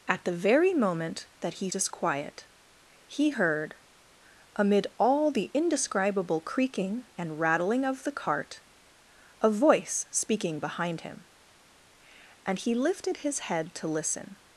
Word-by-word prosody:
At 185 Hz, 0 st, 0 dB
the 185 Hz, -, -1 dB
very 270 Hz, -, +5 dB
moment 175 Hz, -, -1 dB
that 180 Hz, -3 st, -5 dB
he 195 Hz, -, -5 dB
disquiet, 180 Hz, -5 st, -2 dB, 0.6 s
he 295 Hz, +1 st, +1 dB
heard, 165 Hz, -, 0 dB, 0.8 s
amid 205 Hz, -1 st, +4 dB
all 295 Hz, +4 st, +4 dB
the 215 Hz, -9 st, -2 dB
indescribable 205 Hz, -, +1 dB
creaking 240 Hz, 0 st, -2 dB
and 160 Hz, -3 st, -7 dB
rattling 175 Hz, +10 st, +2 dB
of 265 Hz, 0 st, -3 dB
the 295 Hz, -, -3 dB
cart, -, -, -4 dB, 0.8 s
a 220 Hz, -, +6 dB
voice 255 Hz, +8 st, +4 dB
speaking 185 Hz, -9 st, 0 dB
behind 165 Hz, +2 st, -4 dB
him, -, -, -14 dB, 1.2 s
and 190 Hz, -1 st, -2 dB
he 235 Hz, +5 st, 0 dB
lifted 360 Hz, +8 st, -1 dB
his 290 Hz, -1 st, -2 dB
head 165 Hz, -1 st, -4 dB
to -, -, -6 dB
listen. 165 Hz, +6 st, -3 dB
200 Hz, 130 wpm, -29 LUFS, 170-265 Hz, 1.2 s, a